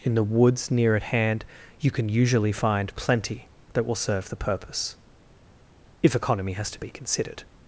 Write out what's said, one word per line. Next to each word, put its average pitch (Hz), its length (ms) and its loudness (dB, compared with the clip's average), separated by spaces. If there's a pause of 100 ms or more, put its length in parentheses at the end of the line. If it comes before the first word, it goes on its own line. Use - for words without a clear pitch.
In 117 120 0
the 113 80 2
woods 120 480 4
near 117 240 4
at 104 80 0
hand 110 420 0 (340)
you 139 120 2
can 113 180 -2
usually 117 420 2
find 101 440 0
plenty - 540 -2 (240)
that 117 120 0
will 117 100 -2
serve 98 340 -4
the - 60 -6
purpose, - 640 -6 (1040)
if 147 120 4
economy 95 380 -2
has 104 180 -6
to - 80 -14
be - 120 -10
considered. - 520 -6 (240)